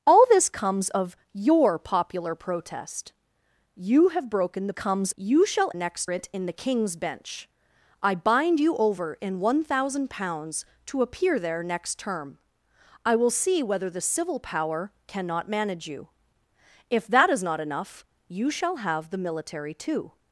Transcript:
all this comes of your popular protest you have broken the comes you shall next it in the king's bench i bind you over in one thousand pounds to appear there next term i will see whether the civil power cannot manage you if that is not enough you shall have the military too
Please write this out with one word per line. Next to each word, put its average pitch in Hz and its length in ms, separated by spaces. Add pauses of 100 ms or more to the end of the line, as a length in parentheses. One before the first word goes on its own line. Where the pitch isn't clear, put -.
all 392 260
this 381 180
comes 196 400
of 190 260 (160)
your 226 460
popular 175 560
protest - 800 (640)
you 254 340
have 311 220
broken 190 340
the 196 80
comes 196 440
you 262 300
shall - 280
next 175 360
it 180 200
in 190 160
the 170 60
king's 220 420
bench - 540 (520)
i 196 140
bind 285 460
you 311 160
over 180 440
in 190 200
one 269 240
thousand 269 440
pounds 160 560 (220)
to 262 160
appear 262 380
there 170 220
next 175 360
term 151 400 (680)
i 226 120
will 240 140
see 349 340
whether 190 260
the 175 100
civil 330 380
power 160 540 (160)
cannot 175 400
manage 208 400
you 143 200 (800)
if 233 200
that 262 200
is 240 140
not 160 160
enough 156 460 (240)
you 202 200
shall 339 280
have 165 340
the 190 80
military 160 560
too 226 380 (180)